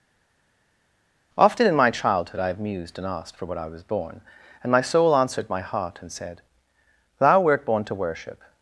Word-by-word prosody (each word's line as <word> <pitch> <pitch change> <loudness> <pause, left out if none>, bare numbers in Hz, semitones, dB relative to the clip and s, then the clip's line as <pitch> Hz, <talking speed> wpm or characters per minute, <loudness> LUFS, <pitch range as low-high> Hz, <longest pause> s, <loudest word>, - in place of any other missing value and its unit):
"Often - - +6
in - - +3
my - - +5
childhood - - -2
I 95 - -1
have 90 +3 -6
mused 90 -5 -8
and 95 - -8
asked 90 -4 -9
for 95 - -9
what 90 0 -8
I 80 - -7
was 80 +1 -14
born; 90 - -7 0.4
and 125 - -5
my 125 0 +5
soul 165 0 +4
answered 130 -4 -1
my 95 -1 -4
heart 90 -2 -7
and 85 -1 -15
said, 85 0 -12 0.8
'THOU 145 +8 +7
WERT 145 -5 +2
BORN 110 -2 -1
TO - - -7
WORSHIP! 85 -4 -8
95 Hz, 190 wpm, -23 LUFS, 85-125 Hz, 0.8 s, THOU